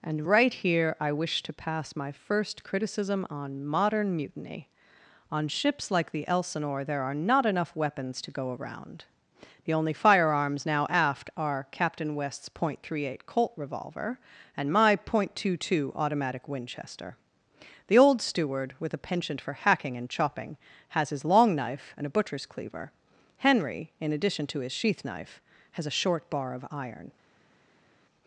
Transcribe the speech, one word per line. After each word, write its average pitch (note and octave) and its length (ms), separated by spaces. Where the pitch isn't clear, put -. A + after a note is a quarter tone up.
And D#3 240
right A3+ 280
here E3+ 480
I D3+ 100
wish D#3 320
to - 100
pass D#3+ 420
my C#3+ 160
first - 520
criticism G3 680
on C#3 360
modern G3 500
mutiny. D#3 540
On D3+ 160
ships - 440
like F3 200
the D3+ 160
Elsinore D3+ 580
there C#3+ 180
are C3+ 120
not A#3 300
enough F3+ 300
weapons C#3+ 480
to - 80
go B2+ 260
around. A2+ 480
The D#3+ 80
only D#3 200
firearms D3+ 720
now D3 240
aft D#3 480
are C#3+ 340
Captain D#3+ 440
West's C#3+ 340
point - 320
three D3+ 240
eight C3 220
Colt - 300
revolver, C#3+ 600
and C#3+ 180
my G#3+ 220
point G3+ 400
two F3+ 220
two D3 380
automatic C#3+ 520
Winchester. - 720
The G#3+ 100
old C4+ 220
steward, C3+ 580
with D#3+ 140
a D#3+ 60
penchant E3 420
for C#3+ 120
hacking C#3 440
and A#2+ 120
chopping, D3 480
has D3+ 200
his C#3+ 160
long G3 300
knife C3 420
and D3 100
a C#3 40
butcher's D3 340
cleaver. - 460
Henry, D#3+ 600
in D3+ 140
addition D3+ 340
to D3 120
his B2+ 120
sheath - 320
knife, F2+ 380
has D3+ 140
a C#3+ 40
short - 380
bar C3 240
of B2+ 180
iron. B2+ 400